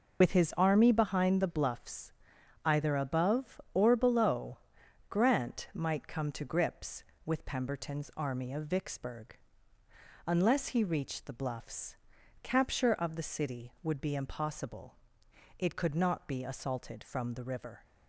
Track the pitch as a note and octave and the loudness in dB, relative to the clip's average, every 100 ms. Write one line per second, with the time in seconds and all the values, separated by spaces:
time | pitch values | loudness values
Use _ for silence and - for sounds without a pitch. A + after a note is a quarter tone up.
0 | _ _ F#3 F#3 E3 - F#3+ G3+ A#3+ A3 | _ _ 4 6 2 2 4 6 6 6
1 | G#3 F#3+ F#3 F#3+ F#3 D#3 C#3 A#2+ - - | 2 2 2 2 0 0 0 -2 -10 -16
2 | - _ - - - - D#3 D3+ D3+ C#3+ | -16 _ -20 -20 -20 -4 0 2 2 0
3 | C3+ E3 F3+ B3 C4 - - F#3 G#3+ A#3+ | 0 2 2 2 -2 -18 -4 2 4 4
4 | B3 A#3 G#3 B2 B2 B2 _ - - - | 4 4 2 0 -4 -12 _ -20 -20 -20
5 | - G3+ B3+ F#3 A#2+ - - - D#3+ D#3 | -6 2 4 2 0 -8 -10 -4 -2 -2
6 | - - D3 - C#3 E3 D3+ - - - | -4 -4 -4 -4 -2 0 0 -4 -14 -14
7 | - _ - D#3+ - C3+ B2+ C#3 - C#3+ | -18 _ -4 -4 -2 -4 -4 -4 -6 -6
8 | D3 - C#3+ B2+ B2+ C#3+ D3+ F#3 - - | -6 -6 -4 -4 -4 -6 -2 -2 -2 -10
9 | B2+ A#2 A2+ - _ - _ _ _ - | -10 -10 -16 -20 _ -20 _ _ _ -20
10 | - - - F3 G3 C#4 - A#3+ G3+ D#3+ | -20 -10 0 4 6 4 2 0 2 0
11 | C#3 - - C3+ C3+ A#2 - - - - | -2 -8 -10 -4 -4 -4 -10 -14 -14 -16
12 | - - - - - B3+ C4 - B3 - | -20 -20 -20 -18 0 2 2 2 2 2
13 | E3+ D#3+ - - C#3+ A#2+ A#2+ - D#3+ C#3+ | 0 -4 -8 -4 -4 -4 -12 -6 -4 -2
14 | D3+ C#3+ C3+ - D3+ - C3 G2+ G#2+ - | -2 -2 -4 -4 -4 -4 -8 -8 -14 -20
15 | _ _ _ - - - F3+ - E3 D3+ | _ _ _ -20 -20 -4 -4 0 -2 2
16 | F#3 C3 - C3 B2+ B2+ C#3+ B2+ - A#2 | 0 0 -4 -4 -4 -4 -4 -4 -6 -14
17 | - C3 A#2+ A#2+ B2 B2+ A#2+ G#2 _ _ | -6 -4 -4 -6 -6 -6 -8 -16 _ _